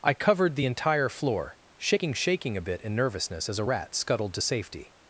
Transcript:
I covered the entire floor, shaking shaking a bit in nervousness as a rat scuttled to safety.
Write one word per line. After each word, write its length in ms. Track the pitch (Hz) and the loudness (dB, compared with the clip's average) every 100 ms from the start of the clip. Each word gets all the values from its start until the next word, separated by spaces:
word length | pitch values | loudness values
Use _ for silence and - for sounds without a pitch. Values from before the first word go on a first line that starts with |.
I 120 | 147 | 2
covered 400 | 139 - 185 185 | 4 4 6 4
the 100 | 143 | 2
entire 460 | 131 120 156 151 131 | 0 2 2 2 0
floor, 480 | - 143 101 67 - - | 0 0 0 -2 -10 -20
shaking 380 | - - 202 170 | -8 0 2 2
shaking 420 | 120 - 185 131 | 0 0 0 0
a 60 | 98 | -4
bit 180 | 87 87 | -2 -4
in 140 | 110 | -2
nervousness 540 | 107 131 98 - 82 - | 0 0 0 -6 -4 -4
as 100 | 104 | -2
a 60 | |
rat 320 | 110 117 73 | 0 -2 -4
scuttled 400 | - - 117 104 | -6 -2 0 0
to 80 | - | -2
safety. 540 | - 120 98 - - - | -2 -2 -4 -12 -14 -20